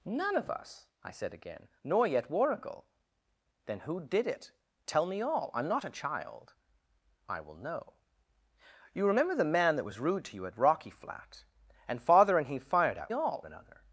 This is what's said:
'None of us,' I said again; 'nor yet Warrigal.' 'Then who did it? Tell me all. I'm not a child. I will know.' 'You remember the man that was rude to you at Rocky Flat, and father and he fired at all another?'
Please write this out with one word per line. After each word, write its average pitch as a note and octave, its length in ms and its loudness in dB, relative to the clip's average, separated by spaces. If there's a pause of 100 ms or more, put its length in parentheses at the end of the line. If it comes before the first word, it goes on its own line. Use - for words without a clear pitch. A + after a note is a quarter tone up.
'None F4 320 -2
of - 140 -2
us,' - 380 -10 (160)
I - 80 -12
said - 200 -6
again; E2 360 -16 (160)
'nor G3+ 240 2
yet C3 240 0
Warrigal.' A#3 560 -2 (800)
'Then G#2 140 -6
who F3 200 -6
did F3 240 0
it? - 260 -6 (360)
Tell D#3 180 2
me F#3+ 160 -6
all. C4 320 -4
I'm B2 140 -2
not A#3 180 -2
a - 100 -10
child. - 600 -8 (760)
I F2 100 -6
will D2+ 140 -14
know.' C3 440 -10 (960)
'You F#3+ 100 0
remember C4+ 300 4
the D#3+ 200 2
man E3+ 200 4
that B2+ 100 -2
was G2+ 140 -10
rude E3 260 -2
to - 100 -14
you F#2 120 -6
at F2+ 100 -10
Rocky C3+ 320 4
Flat, - 560 -16 (420)
and A#2+ 140 -4
father F#3 380 8
and C#3 80 0
he C#3+ 100 -6
fired C#3+ 400 2
at D#2 160 -8
all C#4+ 340 -2
another?' - 480 -18